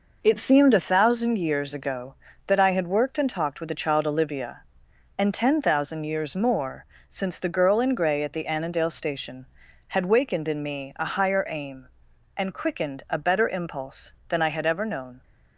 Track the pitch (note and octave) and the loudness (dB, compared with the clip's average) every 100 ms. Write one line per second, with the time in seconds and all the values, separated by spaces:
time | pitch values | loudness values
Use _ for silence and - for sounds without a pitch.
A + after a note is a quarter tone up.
0 | _ _ G#3+ A3 - C4+ C#4 G#3 - F#3 | _ _ 2 4 6 8 8 6 4 4
1 | A3+ A#3+ A#3 A3 E3 C#3+ C#3+ C#3+ C#3 B2+ | 4 4 0 0 0 0 -2 -4 -4 -6
2 | B2+ - - - - G3 F#3+ F#3 F3 G3 | -8 -18 -20 -20 0 4 4 2 0 0
3 | C4 - C4+ F#3 D3 - D#3+ D#3 D#3+ D3+ | 0 0 -2 0 -4 -4 -8 -4 0 2
4 | D3+ D3 D3+ C#3+ B2 C3+ _ _ _ _ | 2 0 -2 -2 -8 -12 _ _ _ _
5 | _ - G3+ - A#3+ D#4 G3 D3+ C#3+ D#3+ | _ -2 0 2 2 2 2 2 0 -4
6 | D3+ D#3 D3+ F#3 A#3 F#3 C3 C3 - - | -4 -4 -4 0 0 0 -2 -8 -18 -20
7 | _ - F#3+ F3+ F3+ F3+ F#3 G#3 C4 A#3 | _ -4 -2 -2 -2 2 4 4 2 2
8 | E3 D3 D3 D#3+ D3+ D#3 E3 E3+ E3 - | 0 0 -2 -4 -4 -4 -2 -2 -2 -2
9 | D#3 C#3 - C3 C3 - - - _ F#3+ | -4 -6 -10 -14 -18 -20 -20 -20 _ -2
10 | F#3 A3+ C#4 E3+ D#3 D3 D3 C#3+ C3+ - | 2 2 2 -4 -2 -4 -4 -8 -10 -8
11 | D#3+ - F#3+ G3 - D#3 C#3+ C3 B2+ _ | -6 0 2 0 -2 -8 -10 -14 -20 _
12 | - _ _ - F#3+ - D#4+ - D3+ C3+ | -20 _ _ -6 -6 -2 -6 -4 -6 -6
13 | - D#3+ F3 F#3 A3+ F3+ E3+ C#3+ C3+ - | -6 -2 0 0 0 -2 -6 -8 -8 -8
14 | - - - E3+ D#3+ D#3 D#3 E3 A3 D3+ | -10 -12 -6 -2 0 0 -2 -2 -4 -6
15 | B2+ B2+ _ _ _ | -8 -16 _ _ _